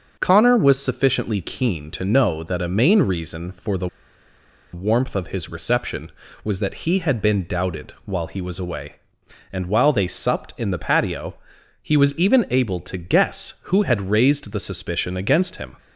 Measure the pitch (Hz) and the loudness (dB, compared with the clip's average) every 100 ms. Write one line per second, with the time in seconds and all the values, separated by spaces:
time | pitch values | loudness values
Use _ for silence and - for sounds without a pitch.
0 | _ _ - 190 240 247 139 - - - | _ _ 4 4 6 4 4 4 0 2
1 | 135 - 104 104 - - 127 82 76 - | 0 0 -2 -4 -4 -2 -2 -2 -6 -4
2 | 95 127 107 80 82 90 87 95 139 214 | 2 2 2 0 -4 -2 0 2 4 4
3 | 110 87 80 82 87 - - 95 90 _ | 2 0 -4 -6 -8 -8 -4 -2 -2 _
4 | _ _ _ _ _ _ _ 87 98 117 | _ _ _ _ _ _ _ -6 0 2
5 | 131 101 90 95 - 85 - 123 - 76 | 2 -4 -4 -6 -6 -6 0 0 -2 -8
6 | 78 - - - 110 95 98 - 165 185 | -10 -18 -20 -8 -4 -2 -2 -4 -2 0
7 | 165 117 107 101 87 87 92 82 - - | 0 0 2 0 -2 -2 -2 -4 -10 -16
8 | - 92 82 98 90 87 90 76 71 - | -6 -4 -4 -6 -6 -6 -6 -6 -10 -16
9 | _ _ _ - _ 95 90 107 143 120 | _ _ _ -20 _ -6 0 2 4 2
10 | 90 - - 143 - - 110 87 - 156 | 0 0 -2 -2 -6 -6 -2 -2 0 0
11 | 107 73 80 - - - _ _ - 151 | 0 -4 -8 -10 -20 -20 _ _ 0 4
12 | 143 143 190 254 - 131 113 90 - 92 | 4 4 4 4 2 0 0 -4 -4 -8
13 | 85 180 190 - - - - 196 170 104 | 0 2 2 -4 -8 -10 -2 0 2 0
14 | 95 107 131 143 - 101 - 92 - 85 | 2 2 4 2 -2 -4 -4 -4 -4 -4
15 | 92 92 98 156 185 - 65 64 _ | -4 -4 0 2 2 -4 -12 -14 _